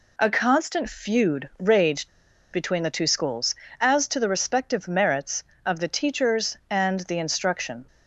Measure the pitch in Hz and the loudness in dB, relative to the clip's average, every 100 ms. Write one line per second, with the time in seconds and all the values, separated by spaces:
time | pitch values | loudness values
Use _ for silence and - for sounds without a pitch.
0 | _ - 220 - 233 285 311 349 - - | _ 0 2 2 4 4 2 -6 -6 -8
1 | - 233 196 143 139 - 190 220 165 143 | -2 2 2 0 -6 -4 4 6 4 0
2 | - _ _ _ _ 180 - 175 165 - | -8 _ _ _ _ -6 -2 -2 -2 -2
3 | 160 - 147 117 - - - - 254 285 | -2 0 -2 -2 -4 -6 -12 0 2 2
4 | 277 277 214 185 - 254 - 220 - 175 | 0 -2 0 -2 0 -2 0 -4 -2 2
5 | 196 139 - - - _ 196 165 170 - | 2 0 -2 -8 -8 _ -4 -2 -2 0
6 | 294 - 247 226 220 - _ 196 190 190 | -2 0 0 0 -2 -8 _ 0 0 -2
7 | 180 170 160 - 185 170 - 120 - _ | -2 -4 -2 -2 -2 -2 -6 -10 -14 _